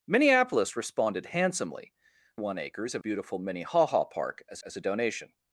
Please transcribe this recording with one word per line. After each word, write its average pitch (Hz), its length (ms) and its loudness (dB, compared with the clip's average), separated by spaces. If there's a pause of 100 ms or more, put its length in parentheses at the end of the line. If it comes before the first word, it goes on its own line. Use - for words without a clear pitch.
Minneapolis 254 680 4
responded 107 520 -2
handsomely, 175 640 -4 (420)
one 101 220 -4
acres 101 360 -6
of 101 80 -6
beautiful 101 400 -4
Minnehaha 92 680 2
park - 440 -6
as - 140 -14
as 92 140 -12
a 90 40 -10
donation. 104 520 -2 (200)